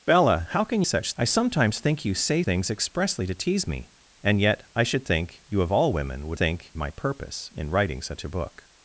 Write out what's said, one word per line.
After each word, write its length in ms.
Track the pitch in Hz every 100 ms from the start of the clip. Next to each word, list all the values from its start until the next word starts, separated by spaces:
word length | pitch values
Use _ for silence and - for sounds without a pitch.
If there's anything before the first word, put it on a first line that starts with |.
'Bella, 420 | - 175 143 85 85
how 140 | 180
can 180 | 220 220
such? 300 | 175 87 - -
I 80 |
sometimes 540 | 120 - 240 160 110 -
think 260 | 147 151
you 100 | 107
say 280 | 95 - 151
things 280 | 175 90 92
expressly 560 | 110 - - 190 -
to 80 | 92
tease 320 | 90 - 196
me; 240 | 110 67 - _ _ _
and 200 | 104 104
yet 220 | 104 107 -
I 80 | 113
should 220 | 120 135
think 360 | - 82 87 - -
you 140 | 101
of 100 | 87
all 220 | 101 156
women 360 | 82 69 65 76
would 120 | 82
think 360 | 82 82 - 78
my 140 | 73
purpose 600 | - 135 135 - - - 80
in 140 | 76
writing 320 | 92 98 65
such 200 | - 80
a 60 | 73
book. 380 | 87 71 - - _